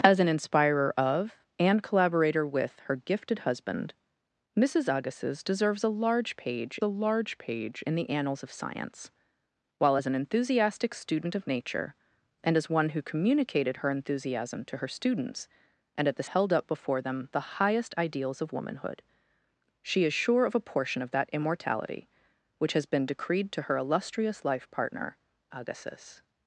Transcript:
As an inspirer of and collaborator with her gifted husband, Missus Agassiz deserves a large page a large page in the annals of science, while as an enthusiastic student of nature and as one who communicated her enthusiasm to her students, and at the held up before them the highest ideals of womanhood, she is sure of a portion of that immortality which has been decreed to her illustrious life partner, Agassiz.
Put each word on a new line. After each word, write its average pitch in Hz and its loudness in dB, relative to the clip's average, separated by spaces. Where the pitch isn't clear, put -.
As 190 8
an 175 6
inspirer 147 2
of 147 0
and 196 4
collaborator 165 4
with 139 -2
her 139 0
gifted 196 -2
husband, 98 -4
Missus 277 4
Agassiz 135 -2
deserves 208 0
a 220 0
large 226 0
page - -6
a 208 0
large 214 -2
page 113 -6
in 160 0
the 170 -2
annals 139 -2
of 131 -14
science, - -10
while 139 6
as 135 2
an 135 0
enthusiastic 226 0
student 160 -4
of 196 -4
nature - -4
and 165 4
as 160 2
one 156 2
who 151 -4
communicated 160 0
her 139 0
enthusiasm 135 -4
to - -8
her 135 -4
students, - -4
and 147 0
at 135 2
the - -8
held 190 2
up 160 2
before 139 -2
them 131 -6
the - -6
highest 214 0
ideals 143 -2
of 160 -4
womanhood, - -8
she - 0
is 151 2
sure 247 4
of 220 -2
a 233 0
portion 131 -2
of 123 -6
that 135 0
immortality 151 -2
which 156 0
has 147 2
been 139 2
decreed 180 -2
to 147 -4
her 139 0
illustrious 185 -2
life 135 -2
partner, - -6
Agassiz. - -12